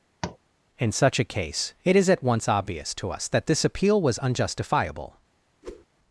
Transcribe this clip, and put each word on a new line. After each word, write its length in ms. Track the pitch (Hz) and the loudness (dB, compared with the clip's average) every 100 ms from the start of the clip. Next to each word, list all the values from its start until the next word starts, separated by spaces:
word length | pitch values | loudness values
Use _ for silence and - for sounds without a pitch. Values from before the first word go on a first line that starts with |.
| _ _ - - _ _ _ - | _ _ -12 -12 _ _ _ -2
In 120 | 117 | -2
such 280 | - 135 - | 4 2 2
a 60 | |
case 500 | - 110 80 - - _ | -4 -4 -6 -6 -8 _
it 100 | 180 | 2
is 140 | 190 185 | 4 4
at 140 | 180 | 2
once 260 | 127 113 - | 2 0 2
obvious 460 | 104 95 82 - | 0 0 -8 -8
to 160 | - 98 | -8 -6
us 180 | - - | -6 -2
that 160 | 117 | -2
this 180 | - 156 | 2 2
appeal 380 | 160 - 196 214 | 0 2 2 4
was 160 | 151 110 | 2 0
unjustifiable. 1000 | 127 123 101 - 110 147 87 71 69 _ _ _ _ _ - - _ _ _ | -2 -2 -2 -4 -2 0 -2 -8 -14 _ _ _ _ _ -20 -20 _ _ _